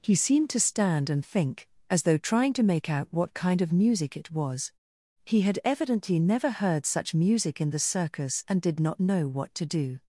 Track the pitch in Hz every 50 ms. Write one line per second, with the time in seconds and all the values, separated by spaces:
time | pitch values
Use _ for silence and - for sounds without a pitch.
0 | - - 196 - - - 269 302 311 - - 233 - - - 226 208 185 165 147
1 | 139 147 147 143 139 - - - - 131 127 - - _ _ - _ _ 185 165
2 | - 180 160 151 - - 220 233 254 277 247 - 226 196 175 156 - - 151 143
3 | 143 - - 165 175 - _ - - 180 180 180 185 160 170 180 208 233 233 185
4 | 156 135 - 151 151 - 160 156 147 135 127 131 - - _ _ _ _ _ _
5 | _ _ _ _ _ - 226 214 185 202 196 214 - 247 277 - 320 262 240 208
6 | - - 180 160 165 180 220 254 302 285 214 - 202 190 160 151 - - - 165
7 | - - - 160 170 196 226 226 - 165 143 - 156 147 151 151 - - - 190
8 | 170 156 - - 143 131 - - - - 196 185 - 175 156 160 156 156 - -
9 | 185 185 196 180 156 139 131 135 135 - _ - 170 151 - 160 143 131 127 135
10 | _ _ _